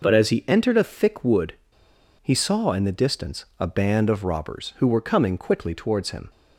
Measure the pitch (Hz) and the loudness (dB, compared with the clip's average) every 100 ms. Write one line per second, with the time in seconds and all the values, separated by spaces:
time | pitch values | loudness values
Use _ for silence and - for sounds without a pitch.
0 | 101 110 107 117 - 196 240 226 - - | 4 4 4 0 2 2 4 0 0 0
1 | 208 - 123 104 82 - _ _ _ _ | -2 0 0 0 0 -10 _ _ _ _
2 | _ _ - 131 - 196 208 98 98 92 | _ _ -2 -2 0 0 0 0 -2 0
3 | 135 - - - - _ 90 - 101 107 | -2 -2 -8 -12 -16 _ -4 0 0 2
4 | 107 104 92 80 - - - - 131 113 | 2 0 -2 -4 -6 -12 -14 0 2 2
5 | - 220 104 92 - 196 85 82 113 104 | 2 0 2 -2 -2 -2 -2 -6 -4 -4
6 | 90 - - _ _ | -4 -10 -14 _ _